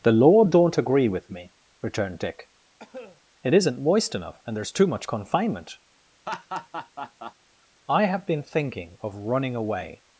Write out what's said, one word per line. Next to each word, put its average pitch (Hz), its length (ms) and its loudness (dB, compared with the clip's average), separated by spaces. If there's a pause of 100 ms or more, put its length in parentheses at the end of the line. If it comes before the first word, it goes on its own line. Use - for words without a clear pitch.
'The 117 80 6
law 151 320 8
don't 175 360 4
agree 131 320 2
with 92 200 -6
me,' 90 220 -14 (300)
returned 95 360 -4
Dick. - 320 -8 (960)
'It 131 100 2
isn't 160 260 2
moist 180 360 0
enough, 82 280 -12
and 110 120 -6
there's 107 160 -8
too 190 160 4
much 117 200 -6
confinement. 113 760 -4 (2000)
I 170 160 2
have 185 220 -4
been 151 160 -2
thinking 98 580 -6
of 101 160 -8
running 123 400 -2
away. 101 460 -6 (160)